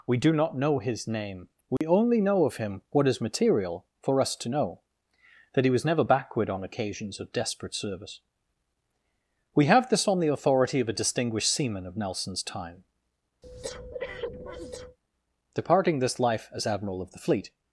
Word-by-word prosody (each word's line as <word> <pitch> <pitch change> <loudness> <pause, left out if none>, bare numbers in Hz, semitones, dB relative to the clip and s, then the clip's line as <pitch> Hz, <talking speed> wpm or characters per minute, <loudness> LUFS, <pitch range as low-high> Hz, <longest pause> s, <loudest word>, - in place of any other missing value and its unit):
We 125 0 +2
do 155 +6 +4
not 155 -2 +1
know 140 +1 +2
his 125 -4 -5
name; 100 -5 -7 0.2
we 130 +4 -1
only 220 +7 +4
know 195 -3 +4
of - - -3
him 100 -4 -6
what 145 -2 +3
is 130 - +1
material 110 - 0 0.2
for 135 0 +1
us 130 - +1
to - - -7
know, - - -2 0.7
that 135 - +3
he 130 - +4
was 125 +3 +1
never 160 -2 +3
backward 120 -3 +1
on 95 -2 -5
occasions 105 -1 -7
of - - -11
desperate - - -4
service. - - -7 1.3
We 150 -1 +6
have 255 - +6
this 215 -1 +3
on 190 -3 +3
the 155 -3 +2
authority 135 -1 +2
of 125 - -1
a 115 - -2
distinguished 115 0 +1
seaman 105 - -2
of 90 - -14
Nelson's 95 -2 -4
time. 90 +1 -11 2.7
Departing 175 -3 +3
this 125 -1 -1
life 110 -3 0
as - - -3
Admiral 100 -3 -4
of 90 - -14
the - - -19
Fleet - - -1
125 Hz, 165 wpm, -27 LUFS, 105-155 Hz, 2.7 s, We